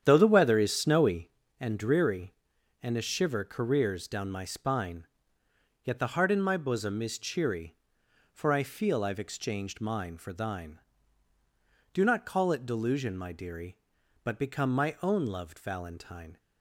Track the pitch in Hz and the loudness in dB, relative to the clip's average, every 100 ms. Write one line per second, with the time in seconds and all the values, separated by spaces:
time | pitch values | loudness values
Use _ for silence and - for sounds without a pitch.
0 | - 147 214 208 139 110 104 - - 156 | 8 8 10 8 8 6 4 2 4 6
1 | 131 85 82 _ _ _ 123 104 107 160 | 4 2 -8 _ _ _ -6 -4 2 2
2 | 147 95 92 _ _ _ _ _ 120 120 | 2 -2 -10 _ _ _ _ _ -4 -4
3 | - - 180 113 95 - 117 143 110 92 | -4 -2 -2 -2 -4 -4 0 2 2 -2
4 | - 107 98 92 92 - 135 135 92 85 | -6 -6 -6 -6 -8 -6 -4 -2 -4 -8
5 | 82 _ _ _ _ _ _ _ - 123 | -16 _ _ _ _ _ _ _ -8 -4
6 | 123 165 190 202 190 190 135 117 104 101 | -4 0 2 2 0 0 -2 -2 -2 -4
7 | 113 - - - 151 87 82 _ _ _ | -6 -6 -6 -2 -2 -2 -8 _ _ _
8 | _ _ _ - 151 143 131 - 214 135 | _ _ _ -2 0 0 -2 -2 0 0
9 | 101 98 101 - - 101 98 - 110 110 | 0 -4 -8 -8 -4 -4 -6 -6 -4 -4
10 | 90 85 - 87 110 95 80 78 _ _ | -6 -10 -12 -6 -6 -6 -10 -18 _ _
11 | _ _ _ _ _ _ _ _ _ - | _ _ _ _ _ _ _ _ _ 2
12 | 202 233 - 190 185 143 127 113 117 139 | 2 2 -2 0 2 0 -2 -2 0 0
13 | 127 92 90 85 90 85 90 - _ _ | -2 -4 -8 -8 -8 -8 -10 -14 _ _
14 | _ _ - 110 135 - 135 127 151 - | _ _ -8 -4 -6 -2 0 0 -2 -2
15 | 180 208 127 92 85 - - 92 87 85 | -2 0 -2 -4 -8 -10 -8 -8 -8 -14
16 | - 87 80 82 _ _ | -14 -14 -14 -20 _ _